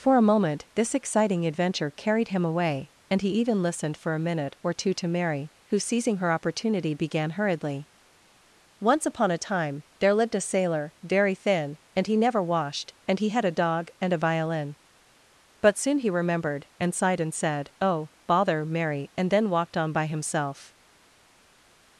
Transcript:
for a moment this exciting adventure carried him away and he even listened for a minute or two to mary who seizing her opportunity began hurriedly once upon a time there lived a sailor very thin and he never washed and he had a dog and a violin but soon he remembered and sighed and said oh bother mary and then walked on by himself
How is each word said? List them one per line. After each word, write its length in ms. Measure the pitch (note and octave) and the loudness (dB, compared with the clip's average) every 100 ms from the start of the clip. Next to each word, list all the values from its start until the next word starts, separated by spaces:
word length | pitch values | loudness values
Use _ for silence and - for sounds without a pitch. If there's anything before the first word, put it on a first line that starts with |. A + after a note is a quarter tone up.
for 160 | C4+ C4 | 6 6
a 120 | G#3+ | 6
moment 360 | G#3+ F3 D3 - | 4 2 -2 -4
this 220 | - A#3 | -2 0
exciting 500 | C#4 - A3 G#3+ F3+ | -2 0 0 2 2
adventure 460 | E3 D3+ F3+ - D3+ | 0 0 -2 0 -4
carried 380 | - G#3+ A3 A3+ | -4 0 0 0
him 140 | F#3+ | 0
away 480 | E3+ E3 E3+ C#3 D3 _ _ | 0 0 0 -2 -8 _ _
and 100 | F#3+ | 0
he 120 | G3 | 0
even 300 | G#3 A#3+ G#3 | 0 2 2
listened 360 | F3 E3+ D3+ D3+ | 0 -2 -6 -4
for 180 | E3+ D#3 | -4 -2
a 100 | E3 | -2
minute 300 | E3 C#3 - | -2 -4 -4
or 80 | F3 | -6
two 220 | E3+ F#3+ | -2 -2
to 160 | F3+ E3+ | -2 -2
mary 420 | F3 F3 D3 D3+ _ _ | -2 -2 -4 -8 _ _
who 140 | G#3 | -2
seizing 440 | - A#3 A#3+ G3 | 0 -2 0 0
her 80 | F3+ | 0
opportunity 640 | E3 E3 - A3+ G3+ D#3+ | 0 -2 -2 -2 -2 -2
began 380 | D3+ D#3+ D#3+ D#3 | -4 -2 -2 -2
hurriedly 580 | D#3+ G#3 D#3+ D3+ C#3 D3 _ _ _ _ _ _ _ _ _ | -2 -2 -2 -4 -8 -10 _ _ _ _ _ _ _ _ _
once 260 | G#3 D4+ D4+ | 2 2 0
upon 240 | - G3+ | 0 0
a 80 | E3+ | 0
time 460 | - F#3+ D3+ C#3+ - _ | -2 -2 -2 -6 -12 _
there 140 | G3 | 2
lived 220 | G#3 A3+ G#3 | 4 2 -2
a 60 | |
sailor 520 | - F#3+ F#3 D#3+ D3 _ | -2 0 0 -2 -4 _
very 320 | E3+ F#3+ G3+ | -2 2 2
thin 440 | F#3+ G#3 F#3 C#3+ D3+ _ - | 0 0 0 -2 -8 _ -4
and 100 | F#3+ | 0
he 100 | A3 | 2
never 240 | A#3 A#3 | 2 2
washed 540 | E3+ E3+ C#3+ - - _ - | 0 0 -2 -8 -12 _ -4
and 100 | F#3+ | 0
he 120 | G#3+ | 0
had 140 | A#3 | 0
a 140 | G3+ E3 | 0 0
dog 320 | E3+ E3 E3+ _ | 0 0 -6 _
and 120 | F#3 | -2
a 60 | E3+ | 0
violin 580 | E3 E3 D#3+ D#3+ C#3+ D3 _ _ _ _ _ _ _ _ | 2 0 0 -4 -6 -10 _ _ _ _ _ _ _ _
but 160 | G#3 G3+ | 4 4
soon 200 | C4+ C#4+ | 0 0
he 120 | A3+ | 2
remembered 580 | F3 F3 E3+ D#3+ D3 - _ | 0 0 0 -2 -6 -10 _
and 160 | F3 | -4
sighed 260 | - F#3+ F3+ | 0 0 0
and 140 | D#3+ | -2
said 380 | - E3 D3 C#3+ _ | -2 -2 -2 -6 _
oh 280 | F#3+ E3 D#3 _ - | 0 0 -4 _ 0
bother 360 | F3 F#3+ D#3 | 2 2 0
mary 460 | D#3 E3 D#3+ C#3+ C#3 - | -2 -2 -2 -4 -6 -4
and 160 | F#3 | 0
then 180 | G3 A3 | 2 2
walked 260 | E3+ E3+ F3+ | 0 0 -2
on 160 | D#3+ | -2
by 140 | D#3 D#3 | -2 -2
himself 720 | D#3 D3+ D#3+ C#3+ C#3 - _ _ _ _ _ _ _ _ _ _ _ _ | -4 -4 -4 -4 -8 -18 _ _ _ _ _ _ _ _ _ _ _ _